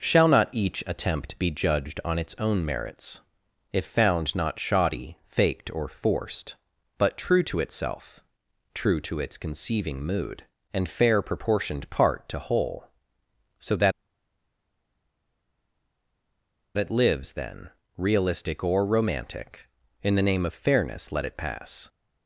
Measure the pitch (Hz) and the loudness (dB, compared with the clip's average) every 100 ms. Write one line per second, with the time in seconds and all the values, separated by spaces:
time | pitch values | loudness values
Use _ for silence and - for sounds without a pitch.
0 | - 165 165 131 - 120 98 - - 87 | 4 6 8 6 4 0 0 -2 -6 0
1 | 95 78 - - 90 76 85 76 71 - | 0 0 -4 -2 -2 0 2 0 -2 -8
2 | 85 82 80 - 110 101 78 62 55 - | -4 -4 -4 -2 0 0 0 -4 -6 -6
3 | - - _ _ _ _ _ 98 - - | -6 -6 _ _ _ _ _ -4 0 2
4 | 107 87 80 90 80 - - 95 85 71 | 4 2 0 -2 -4 -4 0 2 2 0
5 | 76 - _ - 92 - - 80 71 - | -10 -16 _ 2 2 2 -6 -6 -6 -2
6 | 113 82 - - - - _ _ _ _ | 0 0 -4 -10 -10 -18 _ _ _ _
7 | 101 - - 180 165 87 69 - 62 - | 0 0 2 2 2 -2 0 -2 -2 -6
8 | - - _ _ _ _ _ - 113 82 | -14 -20 _ _ _ _ _ -2 2 2
9 | - 78 73 - 80 73 - 113 80 67 | 0 -4 -4 -6 -6 -2 0 0 -2 -4
10 | 73 98 62 50 - _ _ 95 92 - | -2 -2 -4 -8 -16 _ _ -4 -4 2
11 | 120 107 - 90 - 107 - 71 - - | 4 4 0 -4 0 0 0 -6 -4 2
12 | 104 64 - 76 - 117 69 50 - _ | 2 2 -8 -10 -2 -2 -2 -6 -14 _
13 | _ _ _ _ _ _ - 98 98 - | _ _ _ _ _ _ -2 2 2 0
14 | _ _ _ _ _ _ _ _ _ _ | _ _ _ _ _ _ _ _ _ _
15 | _ _ _ _ _ _ _ _ _ _ | _ _ _ _ _ _ _ _ _ _
16 | _ _ _ _ _ _ _ 101 98 113 | _ _ _ _ _ _ _ -4 0 2
17 | 120 71 67 - 58 50 85 _ _ - | 4 2 -4 -6 -8 -12 -18 _ _ -2
18 | 95 107 92 85 - 78 90 95 101 113 | 2 4 2 0 -4 -2 0 2 2 2
19 | 110 69 - - - - - _ _ _ | 2 -2 -6 -10 -12 -18 -20 _ _ _
20 | 101 101 98 95 87 - - 135 71 53 | 0 2 4 2 0 -2 2 2 2 -4
21 | - 76 67 - 76 53 - - - _ | -4 -4 -4 -6 -8 -8 -8 -8 -10 _
22 | _ _ | _ _